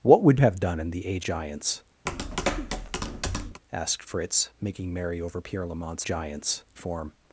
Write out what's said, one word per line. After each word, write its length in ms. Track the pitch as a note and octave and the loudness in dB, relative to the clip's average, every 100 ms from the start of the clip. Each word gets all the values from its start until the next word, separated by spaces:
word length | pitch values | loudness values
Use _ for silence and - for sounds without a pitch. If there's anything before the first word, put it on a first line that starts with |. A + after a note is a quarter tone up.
"What 200 | - E3+ | 10 10
would 180 | F#3 C3+ | 10 8
have 240 | C3 F#2 | 6 4
done 180 | F#2 E2 | 0 0
in 120 | E2 | -4
the 140 | F2 | -4
age 220 | F2 F#2+ | -4 -4
giants?" 600 | F#2 E2 D#2 D2 - - _ _ - - - - - - C#4 - - - - - - - - - _ | -2 -4 -6 -6 -6 -8 _ _ -8 -8 -6 -2 -2 -2 -4 -8 -8 -8 -6 -6 -4 -4 -6 -14 _
asked 320 | E2+ E2 - | -6 -4 -4
Fritz, 460 | - F#2 E2+ - - - | -4 -4 0 0 -2 -4
making 320 | G#2 F#2+ F#2 | -6 -4 -4
merry 280 | F2 F2 E2+ | -2 -2 -2
over 180 | E2+ F2+ | -4 -6
Pierre 300 | - G2 F2 | -6 -4 -4
Lamont's 400 | E2 E2 E2 | -4 -6 -6
giants 600 | - E2+ D#2 D2 - - - - | -4 -4 -4 -6 -6 -6 -10 -12
form. 340 | F2+ E2+ D#2 - _ | -8 -6 -8 -14 _